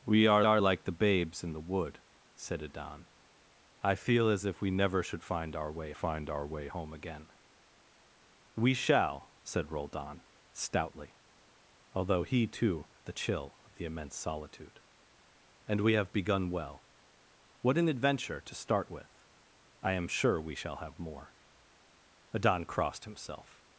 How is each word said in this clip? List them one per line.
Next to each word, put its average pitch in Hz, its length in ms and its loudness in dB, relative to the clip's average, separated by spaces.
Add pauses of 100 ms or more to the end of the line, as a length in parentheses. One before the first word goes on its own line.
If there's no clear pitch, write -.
"We 107 200 8
are 104 180 8
are 107 180 6
like 95 260 4
the 90 200 0
babes 90 400 2
in 85 80 -4
the 78 80 -6
wood," 85 400 -4 (340)
said - 280 -8
Adan. 73 480 -12 (720)
"I 98 140 4
feel 117 340 4
as 98 160 2
if 95 160 -2
we 98 80 2
never 95 320 4
should - 220 -8
find 82 300 -4
our 78 160 -4
way 78 260 -6
find 78 320 -2
our 73 160 -4
way 73 240 -8
home 78 260 -8
again." 78 380 -14 (1300)
"We 120 160 4
shall," 98 680 0
said 76 300 -4
Roldan, 73 520 -8 (280)
stoutly; - 680 -6 (760)
although 92 300 2
he, 120 220 0
too, 87 420 0 (180)
the - 80 -10
chill 73 500 -4
of - 120 -20
the 85 100 -8
immense 80 300 -8
solitude. - 680 -8 (840)
"And 104 160 0
we 110 100 4
have 104 180 2
begun 95 380 0
well! 76 380 -6 (760)
What 131 160 4
an 170 120 4
adventure 131 520 0
to - 140 -18
start - 360 0
with! - 360 -14 (560)
I 95 100 0
am 87 160 -2
sure 98 320 2
we 78 140 -8
shall 76 220 -8
have 76 220 -12
more." 78 380 -12 (960)
Adan 101 320 2
crossed - 400 -2
himself. - 600 -16 (140)